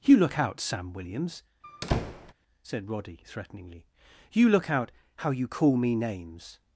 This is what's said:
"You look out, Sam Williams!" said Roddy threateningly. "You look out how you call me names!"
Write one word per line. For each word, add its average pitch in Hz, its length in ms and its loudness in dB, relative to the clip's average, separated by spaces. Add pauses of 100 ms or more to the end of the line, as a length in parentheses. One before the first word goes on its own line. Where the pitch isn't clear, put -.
"You 277 140 10
look 165 220 2
out, 120 200 -2
Sam 92 340 -8
Williams!" 95 500 -8 (1200)
said 104 280 -10
Roddy 98 340 -10
threateningly. 90 640 -16 (460)
"You 233 180 6
look 190 180 2
out 131 220 -2 (260)
how 147 140 -2
you 127 180 -4
call 139 300 4
me 120 180 2
names!" 92 640 -6 (180)